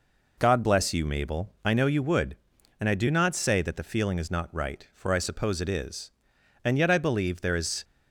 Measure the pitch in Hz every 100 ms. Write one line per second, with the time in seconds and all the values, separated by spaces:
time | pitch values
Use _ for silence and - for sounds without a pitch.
0 | _ _ _ _ 120 123 110 98 - 85
1 | 76 73 71 78 101 _ 104 113 139 147
2 | 135 160 73 - _ _ _ _ 107 101
3 | 117 165 180 - - 101 87 85 82 113
4 | 104 87 80 85 82 82 69 - - _
5 | 92 92 - - 107 87 90 90 62 -
6 | - _ _ _ _ _ 123 131 170 180
7 | 151 110 92 87 90 85 80 - - _
8 | _